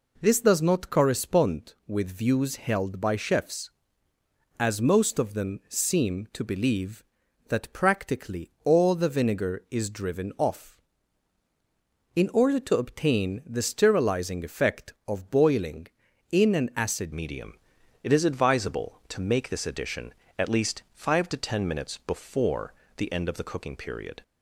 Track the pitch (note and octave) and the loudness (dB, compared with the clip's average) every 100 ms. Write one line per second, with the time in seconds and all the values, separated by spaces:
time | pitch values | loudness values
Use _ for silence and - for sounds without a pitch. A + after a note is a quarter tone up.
0 | _ _ G3 A#3 A3+ E3+ E3 F3+ - D#3+ | _ _ 2 4 4 4 4 0 0 2
1 | C#3 B2+ - F3+ B2 D#2 - _ - G2+ | 4 2 2 2 2 -2 -10 _ -6 -4
2 | F#2+ F#2 A2+ C3 C3+ - - G#2 G2 F#2+ | -4 -2 0 2 0 -4 -4 -2 -2 -2
3 | G#2+ G#2+ - F#3 - - - _ _ _ | -2 -2 0 0 0 -12 -12 _ _ _
4 | _ _ _ _ _ - A#2 G#2 A#2+ G#3 | _ _ _ _ _ -2 -2 2 4 4
5 | G#3+ - A2+ G2+ G2 G2 _ - - F3+ | 4 -2 -2 -2 -4 -6 _ -4 0 0
6 | A2 F#2 A2 - G#2+ F#2+ C3 G2+ F#2+ A2+ | 0 -2 -8 -8 -6 0 0 0 -4 -10
7 | _ _ _ _ _ A2+ - - F#3 G3 | _ _ _ _ _ -4 -4 0 0 0
8 | - B2+ - F2+ - _ C#3+ E3 F3+ F3+ | -4 -6 -6 -10 -10 _ 4 6 6 2
9 | E3 C#3 A#2+ G#2 F#2+ F#2 _ A#2+ G#2 G#2 | 0 2 0 0 -2 -4 _ -4 -4 -4
10 | F#2+ F2 F#2+ - C3+ - - _ _ _ | -4 -4 -6 -2 -4 -4 -20 _ _ _
11 | _ _ _ _ _ _ _ _ _ _ | _ _ _ _ _ _ _ _ _ _
12 | _ E3 F#3 - C4 C#4 - D3 B2 - | _ 0 2 4 4 2 2 0 0 -2
13 | D#3 A2+ F#2 G2+ - A#2 A#2 - G#3 G3+ | 0 2 0 -6 -6 -4 -4 2 4 4
14 | A2+ F#2 F2+ F2+ E2 - B2 - - _ | 2 0 -4 -6 -8 0 0 0 -20 _
15 | - G2+ F#2 C3+ D#3 C3 E2 D#2+ E2 _ | -8 -8 0 4 4 2 -4 -10 -18 _
16 | _ _ _ F3 G#3+ F3+ B2 - A2+ - | _ _ _ 4 4 4 0 -2 -2 -4
17 | F2 D2+ D#2 C2+ A1 - _ _ _ _ | -6 -6 -6 -8 -12 -18 _ _ _ _
18 | A2+ D3 E3 C3 B2+ C3 G2 D2+ G#1 _ | 2 4 4 4 4 4 0 -4 -6 _
19 | _ - F#2+ B2 - F2+ - C2+ B1 - | _ -6 0 0 0 -6 -6 -6 -6 -8
20 | A#1+ _ _ - F#2 A2+ A2 - _ _ | -12 _ _ -4 0 2 0 -6 _ _
21 | - D#3+ F3+ D3 - G#2+ F#2+ D2+ C2+ - | 0 0 0 -6 -2 -2 0 -2 -6 -10
22 | - F2+ - C3+ A2 B1+ G#1 _ _ - | -8 -8 -4 0 0 0 -8 _ _ -8
23 | G#2 F2 F2 - - - - C2 - A#1 | -4 -2 -4 -6 -8 -8 -10 -12 -10 -10
24 | G1+ - _ _ | -10 -14 _ _